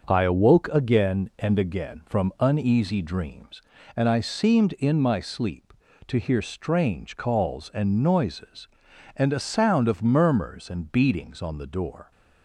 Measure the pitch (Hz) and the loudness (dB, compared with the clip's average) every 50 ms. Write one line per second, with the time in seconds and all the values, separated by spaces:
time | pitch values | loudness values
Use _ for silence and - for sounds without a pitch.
0 | - - 95 92 92 90 90 92 101 120 165 170 - - 156 151 131 113 120 107 | 0 2 2 2 4 2 2 4 6 6 6 4 4 0 -2 -2 2 4 2 4
1 | 101 95 95 98 95 - _ - - 104 104 101 98 87 90 92 80 - - 76 | 4 2 0 -2 -4 -6 _ -6 -2 0 2 2 0 -2 -4 -6 -8 -8 -12 -16
2 | - _ - 104 92 - - - 127 131 143 151 139 123 120 120 107 90 104 101 | -12 _ -2 0 0 0 0 0 0 0 0 0 0 2 2 2 0 -2 -4 -6
3 | 85 76 90 92 82 69 - - - - - - _ _ _ - - - - 117 | -4 -4 -4 -4 -4 -6 -10 -16 -20 -20 -20 -20 _ _ _ -20 -20 -12 -4 -2
4 | 117 117 117 117 113 - - - - 220 233 226 214 180 - - 139 139 156 156 | 0 0 0 0 -2 -6 -6 0 2 2 4 4 2 2 0 -2 -2 0 2 2
5 | 135 123 110 92 87 - - - 120 101 73 - _ _ - _ _ _ _ _ | 2 0 0 -2 -4 -10 -6 -4 -4 -4 -4 -8 _ _ -20 _ _ _ _ _
6 | - - - 120 - - 131 110 95 - - - - - 160 175 170 120 90 65 | -10 -4 -4 -4 0 0 0 0 -2 -6 -14 -12 -4 -2 0 0 0 0 -2 -4
7 | 55 - - - - 123 120 110 95 76 65 - - - - 107 104 98 101 107 | -10 -14 -14 -8 -4 -2 0 0 0 -2 -4 -10 -14 -10 -6 -2 0 0 2 2
8 | 135 170 185 180 135 90 - - - _ _ - - _ _ _ _ _ - - | 2 2 2 2 0 -2 -6 -10 -20 _ _ -20 -20 _ _ _ _ _ -20 -20
9 | - - - - 139 139 143 135 - - - 220 220 226 190 131 120 113 107 - | -20 -20 -4 -2 0 0 0 -2 -6 -4 0 2 2 4 4 4 2 2 0 0
10 | 107 117 123 151 170 170 147 104 73 60 64 87 - - 92 87 80 76 - 123 | 0 2 4 4 4 4 2 0 -2 -4 -10 -18 -12 -8 -8 -8 -8 -2 0 2
11 | 135 139 101 80 65 60 - - 92 82 78 73 71 67 71 92 90 71 - - | 2 2 2 -2 -6 -10 -12 -10 -10 -8 -8 -10 -10 -8 -6 -6 -6 -6 -8 -14
12 | - _ _ _ _ _ _ _ | -20 _ _ _ _ _ _ _